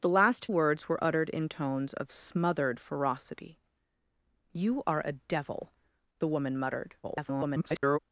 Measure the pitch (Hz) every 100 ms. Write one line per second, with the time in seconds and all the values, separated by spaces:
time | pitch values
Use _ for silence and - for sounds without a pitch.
0 | 180 190 208 247 - 180 156 156 - 165
1 | 165 160 160 160 156 - 139 135 135 -
2 | 139 - - 170 170 165 135 120 - 143
3 | 139 127 - - - 160 _ _ _ _
4 | _ _ _ _ _ 170 202 262 - 156
5 | 147 143 - 160 - - - _ _ _
6 | _ _ 160 151 135 131 131 123 - -
7 | - - 147 135 143 143 - 165 277 147
8 | _